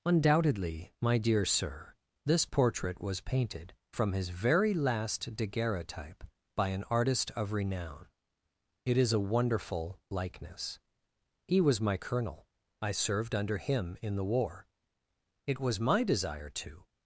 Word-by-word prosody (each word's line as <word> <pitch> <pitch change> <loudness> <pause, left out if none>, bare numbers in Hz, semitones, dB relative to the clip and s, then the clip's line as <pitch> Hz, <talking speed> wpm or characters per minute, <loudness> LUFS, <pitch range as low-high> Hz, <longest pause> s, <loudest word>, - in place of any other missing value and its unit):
"Undoubtedly, 150 - +3
my 120 0 +3
dear 110 -3 +3
sir. - - 0 0.3
This 155 +3 +5
portrait 115 -9 +1
was 95 -2 -4
painted 100 -10 -3 0.2
from 105 -5 0
his 95 -2 -2
very 160 - +3
last 120 - -1
daguerreotype 110 -4 -4 0.3
by 95 - +1
an 95 +1 -3
artist 120 +2 +2
of 110 -2 -4
renown. 95 -7 -4 0.8
It 125 -1 +1
is 125 -3 +5
a 105 -3 +2
wonderful 100 -6 -1
likeness. 90 -2 -6 0.7
He 185 +2 +5
was 140 - +5
my 105 -3 +1
Colonel 120 +4 -4 0.3
I 105 -2 -1
served 110 +4 0
under 105 0 -1
him 120 -11 -2
in 105 -3 -3
the 100 -1 -2
war. 120 +4 -1 0.8
It 135 -2 -1
was 125 -6 0
my 200 - +4
desire 75 - -1
to 70 - -9
110 Hz, 135 wpm, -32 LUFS, 95-125 Hz, 0.8 s, This